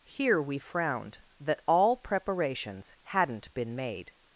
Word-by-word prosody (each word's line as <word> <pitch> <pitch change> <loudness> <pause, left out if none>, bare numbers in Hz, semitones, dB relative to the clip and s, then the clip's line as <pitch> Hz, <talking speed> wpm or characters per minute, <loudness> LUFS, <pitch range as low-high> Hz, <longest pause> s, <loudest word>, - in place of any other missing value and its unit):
Here 255 - +2
we 140 -1 -4
frowned 140 - -3 0.2
that 150 +1 -1
all 195 +10 +7
preparations 170 - -3
hadn't 145 - 0
been 120 -2 -5
made. 130 -3 -7
145 Hz, 125 wpm, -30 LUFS, 120-185 Hz, 0.2 s, all